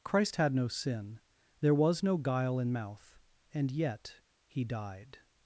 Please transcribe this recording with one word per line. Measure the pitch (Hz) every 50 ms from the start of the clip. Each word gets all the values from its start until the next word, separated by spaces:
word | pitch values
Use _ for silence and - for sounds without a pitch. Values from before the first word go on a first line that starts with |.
| _
Christ | - - 196 208 - -
had | - 156 143 135
no | 131 127
sin, | 117 - - - 139 120 110 101 104 113 110 _ _ _ _ _ _ _ _
there | 151 147 147
was | 143 151 160 175 160 -
no | 196 190
guile | 165 127 139 127 127 127 127 127 127
in | 123 120 123
mouth, | 120 107 101 104 - - - - - _ _ _ _ _ _ -
and | 151 143 131
yet | 131 151 160 135 107 - - - - - _ _ _ _ _
he | _ - 139 123
died! | 110 123 110 104 101 95 95 104 135 131 - _ _ _ _ _